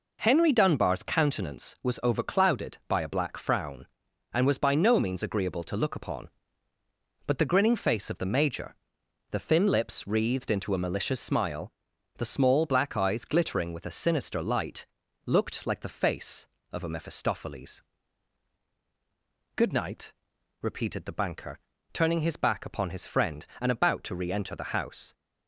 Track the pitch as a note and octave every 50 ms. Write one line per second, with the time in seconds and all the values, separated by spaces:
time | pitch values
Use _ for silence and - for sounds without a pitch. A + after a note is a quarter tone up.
0 | _ _ _ _ - A3 C4+ D#4+ E4+ E4 B3 A3 F#3+ F#3 D#3+ G2+ G2+ F2+ F#2 -
1 | - - - E3+ D#3 D3 - - F#2+ D2+ C#2 - - - - _ - B2+ A#2+ -
2 | - B2 A2+ A#2+ - - - G3 F#3 F#3 C#3+ G#2 D2+ C2 - - _ _ G2+ F#2
3 | D#2+ D2+ - F#2 F2 E2 - - - - B2+ G#2 E2 D2 C#2 B1+ - _ _ _
4 | _ _ _ _ _ _ - A#2+ B2+ C3+ C#3 - - C#3 C#3 D3+ F3 A3+ B3 F#3+
5 | A2+ F#2 F#2 F#2 - F#2+ - G#2+ F#2+ F2+ D#2+ E2+ E2+ - G2+ G#2 C#3 D3+ - -
6 | - - D2+ B1 G#1+ - _ _ _ _ _ _ _ _ _ _ _ _ _ _
7 | _ _ _ _ _ - C#3 - D#3 C3 E3 F#3+ G#3 A3+ A#3+ A3 - D3+ B2 G#2
8 | - - A2+ - F#2+ F#2 A2 C3+ D#3 C#3+ - - - - - _ _ _ _ _
9 | _ _ _ _ _ _ - G2 - - D#3 E3+ G3 G#3 B2+ G#2+ - - - -
10 | - G2 G#2+ A2 A2 A#2 B2+ C3 - - G#2+ G2 - - G2 F2+ F2+ F2+ F2+ G2
11 | - - C3 - - - C#3+ A#2+ G2+ E2+ D2 D2+ F2 A2 _ _ _ _ _ _
12 | _ _ _ - A#2+ - - - C3 B2+ C3 D3+ D#3+ - C3+ B2+ C#3+ - - A2
13 | G2 F#2+ G2+ A#2 - _ - E3+ E3 - - G2 E2+ E2+ E2+ E2 - F2 - -
14 | - E3+ E3 C#3+ - - - F2 E2 G2+ B2 A2+ E2+ D2 - - - _ _ _
15 | _ _ _ _ _ B2 C3 F#3 A3 - - - - - G#2 - - F#2+ - -
16 | - D#3+ F2+ - - - - - - _ _ _ _ _ - F2+ F2 E2 D#2+ D#2
17 | - E2 - - - A#2 G2 - - E2+ C#2+ C2 C2 - - - _ _ _ _
18 | _ _ _ _ _ _ _ _ _ _ _ _ _ _ _ _ _ _ _ _
19 | _ _ _ _ _ _ _ _ _ _ _ - A3+ G3+ C#3+ B2 E2+ E2+ G#2+ -
20 | - - _ _ _ _ _ _ _ _ _ _ - G#2+ - - A2+ G2+ - G2
21 | - - E2+ - G2+ F2+ E2 - - C#2+ D2 - _ _ _ _ _ _ _ -
22 | E3 D#3+ E3+ E3+ D3+ E3 D3+ - - A#2+ G#2+ - - - - - G2 F2 F2 F#2
23 | - - - C3+ A#2 E2+ D2+ D2 - _ - - B2 B2+ B2 - F3 F3 A#2 -
24 | - - G2 F2 F#2 F2 F2+ G#2 G2 - F2 - E2 - - G2+ D2 C2 - -
25 | - - _ _ _ _ _ _ _